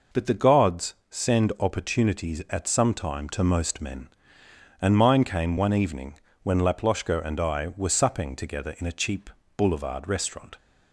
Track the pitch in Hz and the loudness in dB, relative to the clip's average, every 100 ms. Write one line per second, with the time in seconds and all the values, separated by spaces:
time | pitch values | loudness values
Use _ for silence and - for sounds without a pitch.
0 | _ 131 120 104 131 143 104 85 - - | _ -4 -2 4 6 8 6 2 -10 -14
1 | _ - - 117 107 - 95 - - - | _ -4 2 4 2 0 -2 -2 -4 0
2 | 110 90 82 78 - 90 - - 117 110 | 0 0 -6 -8 -6 -6 -2 0 0 0
3 | 82 71 73 - 90 87 80 - 69 65 | -6 -6 -8 0 2 2 0 -6 -10 -12
4 | - _ _ - - - - _ 98 104 | -16 _ _ -20 -20 -20 -20 _ 4 6
5 | 120 135 127 90 82 87 101 101 92 65 | 6 6 2 0 -2 0 0 2 0 -4
6 | 67 71 _ _ - 92 90 87 110 107 | -12 -16 _ _ -2 2 2 0 -2 -2
7 | - 82 80 78 82 73 80 98 92 - | -2 -4 -2 -4 -2 -2 -6 -4 -2 0
8 | 131 - 76 69 76 71 71 - 85 - | 0 0 -8 -8 -8 -8 -8 -6 -8 -4
9 | - 98 - - _ - 101 78 69 67 | -6 -6 -8 -20 _ 0 0 0 -6 -8
10 | 92 98 - - - - _ _ _ | -6 -4 -6 -10 -20 -20 _ _ _